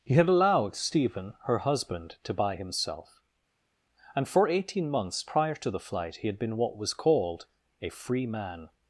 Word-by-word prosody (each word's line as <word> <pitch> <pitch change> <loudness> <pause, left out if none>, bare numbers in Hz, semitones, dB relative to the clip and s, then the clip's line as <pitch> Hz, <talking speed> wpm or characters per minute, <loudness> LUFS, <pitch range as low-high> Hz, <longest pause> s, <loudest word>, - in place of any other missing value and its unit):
He 130 - +1
had 170 +2 +7
allowed 185 +2 +5
Stephen 115 - 0
(her 120 -4 +1
husband) 90 - -2
to - - -4
buy 100 -2 0
himself, 90 -2 -5 1.0
and 140 -1 0
for 190 +4 +5
eighteen 185 -1 -1
months 105 -11 -2
prior 155 0 +1
to - - -4
the - - -4
flight, 85 -1 -6
he - - -5
had 105 -1 -4
been 110 -2 -3
what 115 -2 -1
was 105 - -1
called 85 - +2 0.4
a - - -6
free 125 +1 -3
man. 95 -8 -7
120 Hz, 175 wpm, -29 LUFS, 95-155 Hz, 1.0 s, had